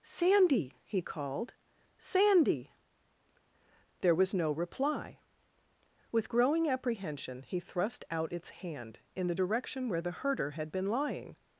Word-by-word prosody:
"Sandy!" 345 - +4
he 195 -4 -1
called. 145 - -5 0.4
"Sandy!" 385 -4 +4 1.3
There 175 -2 +5
was 190 +3 +3
no 165 -5 +1
reply. 175 - -2 0.9
With 225 -1 +1
growing 285 +7 +3
apprehension 190 - -3
he 180 - -3
thrust 180 +5 -3
out 160 -1 -2
its 175 0 -6
hand 130 - -9
in 185 -1 -1
the 175 - 0
direction 225 +8 -1
where 170 -5 -1
the 175 0 -3
herder 270 - -1
had 155 +1 -5
been 190 +3 -2
lying. 275 +7 -2
190 Hz, 130 wpm, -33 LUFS, 165-260 Hz, 1.3 s, There